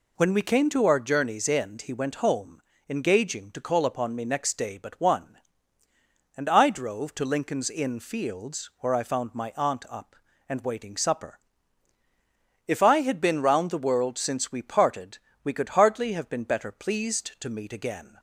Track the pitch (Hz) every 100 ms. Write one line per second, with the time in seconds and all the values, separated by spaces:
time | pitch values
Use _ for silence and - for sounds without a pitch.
0 | _ - 175 202 196 247 294 277 202 143
1 | 120 147 127 107 104 147 101 107 - 120
2 | 135 - 233 120 90 82 _ _ - 143
3 | 143 202 208 107 98 135 - 170 139 -
4 | 120 120 117 139 - - 110 98 107 -
5 | 175 120 78 _ _ _ _ _ _ _
6 | _ _ _ - 143 180 277 190 120 104
7 | 147 - 135 147 139 139 123 160 135 120
8 | - 226 147 92 120 151 - _ 127 127
9 | 117 127 120 117 113 - 143 131 - 113
10 | - _ _ _ _ 131 123 113 101 101
11 | - 156 - - _ _ _ _ _ _
12 | _ _ _ _ _ _ - 160 202 302
13 | 262 190 175 156 135 147 175 165 135 127
14 | 127 123 - 135 - 127 - - 156 -
15 | 92 - _ _ 147 139 127 180 214 214
16 | 240 180 143 127 113 113 107 _ - 214
17 | 226 214 - - 131 107 107 110 123 95
18 | 76 -